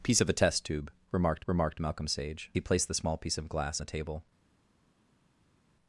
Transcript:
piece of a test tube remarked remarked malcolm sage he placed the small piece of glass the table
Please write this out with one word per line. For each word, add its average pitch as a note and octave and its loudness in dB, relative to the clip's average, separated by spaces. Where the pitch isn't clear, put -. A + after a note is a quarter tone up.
piece A#2 4
of F2+ 4
a F#2 2
test - 4
tube D2 -4
remarked F2 2
remarked E2 2
malcolm D#2 -2
sage D2+ -6
he F2+ 0
placed F2+ 2
the F#2 -4
small D#2+ -2
piece - -4
of D2+ -8
glass D2 -4
the D2 -6
table D#2 -6